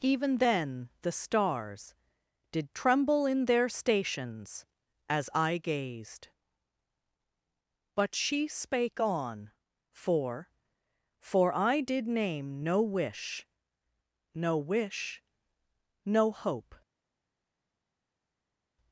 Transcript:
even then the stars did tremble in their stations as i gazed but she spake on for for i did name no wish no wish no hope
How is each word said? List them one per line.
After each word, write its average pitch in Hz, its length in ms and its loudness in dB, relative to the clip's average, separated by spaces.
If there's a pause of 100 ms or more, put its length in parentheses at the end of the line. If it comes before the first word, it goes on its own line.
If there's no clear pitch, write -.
even 269 340 2
then 160 520 0 (140)
the 175 80 0
stars 135 800 -2 (580)
did 156 220 -4
tremble 277 540 4
in 269 180 0
their 240 240 4
stations 127 960 -4 (420)
as 147 240 -2
i 160 280 0
gazed 135 720 -6 (1700)
but 202 200 2
she 294 320 0
spake - 520 -2
on 131 520 -2 (400)
for 139 580 -2 (680)
for 180 360 4
i 233 260 2
did 262 260 -2
name 151 580 -2
no 175 180 2
wish 190 640 -2 (920)
no 165 200 0
wish 196 680 -4 (840)
no 220 240 4
hope 151 460 -6 (2250)